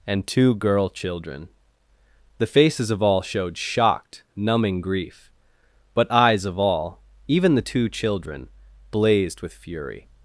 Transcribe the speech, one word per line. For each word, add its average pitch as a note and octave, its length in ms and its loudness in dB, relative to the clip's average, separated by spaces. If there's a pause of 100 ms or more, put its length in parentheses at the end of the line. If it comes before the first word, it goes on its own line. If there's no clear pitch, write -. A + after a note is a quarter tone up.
And G2 180 -2
two B2+ 300 2
girl G2+ 340 0
children. E2+ 600 -10 (880)
The A2+ 100 -2
faces C#3+ 420 2
of G#2 140 0
all G2 180 4
showed F2+ 360 -6
shocked, - 680 -2 (120)
numbing G#2 460 0
grief. F#2 500 -6 (640)
But - 180 0
eyes A#2 340 4
of F#2 120 -4
all, F2+ 420 0 (280)
even F3 280 2
the A#2 60 2
two A#2 300 -2
children, E2+ 600 -6 (420)
blazed G#2 500 2
with F2 120 -10
fury. C#2+ 580 -14 (140)